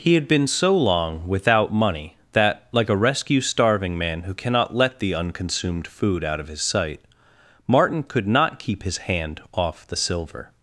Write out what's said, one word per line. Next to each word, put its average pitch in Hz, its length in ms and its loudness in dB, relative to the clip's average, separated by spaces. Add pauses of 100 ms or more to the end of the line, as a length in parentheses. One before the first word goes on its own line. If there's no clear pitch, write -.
He 170 140 4
had 151 120 0
been 143 200 4
so 185 320 2
long 85 500 2
without 104 460 2
money 95 420 0 (160)
that, - 400 0
like 117 160 2
a 107 80 2
rescue 131 460 2
starving 101 560 2
man 85 240 -4
who 92 120 -8
cannot 120 400 -2
let 127 260 0
the 95 140 -2
unconsumed 87 760 -4
food 92 360 -2
out 76 160 -4
of 73 80 -10
his 78 140 -12
sight, 82 400 -4 (640)
Martin 156 360 2
could 113 220 -2
not 127 340 2
keep 101 240 -6
his 92 160 -6
hand 82 420 -4 (120)
off 87 320 -2
the - 120 -10
silver. - 560 -6 (100)